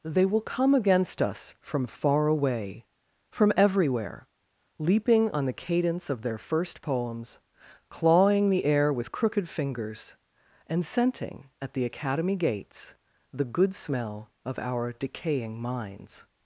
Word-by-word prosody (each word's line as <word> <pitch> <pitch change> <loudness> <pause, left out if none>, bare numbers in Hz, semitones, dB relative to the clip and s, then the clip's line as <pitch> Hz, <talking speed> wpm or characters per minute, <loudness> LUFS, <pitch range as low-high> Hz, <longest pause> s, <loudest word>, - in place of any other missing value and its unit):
"They 160 +4 +3
will 215 +3 +2
come 265 +5 +2
against 190 -8 +3
us - - -2
from 145 -6 -3
far 145 +4 +1
away, 130 -10 -1 0.4
from 210 -1 +4
everywhere, 180 - +2 0.5
leaping 220 +7 +4
on 150 -7 -2
the 130 - -1
cadence 175 +1 -1
of 125 -6 -3
their 115 -3 -3
first 165 +7 -3
poems, 120 -4 -4 0.5
clawing 195 +5 +5
the 185 -5 +2
air 145 0 +4
with 125 -3 -4
crooked 215 -5 0
fingers 120 -9 -5 0.5
and 165 +3 -1
scenting 240 - -2
at 135 - -8
the 130 -2 -1
Academy 150 +9 -2
gates 145 - -4 0.4
the 140 +2 -2
good 185 +10 +1
smell 110 - -5
of 130 +1 -6
our 120 -1 -3
decaying 125 -2 -4
minds." 120 -5 -8
150 Hz, 135 wpm, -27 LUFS, 125-185 Hz, 0.5 s, clawing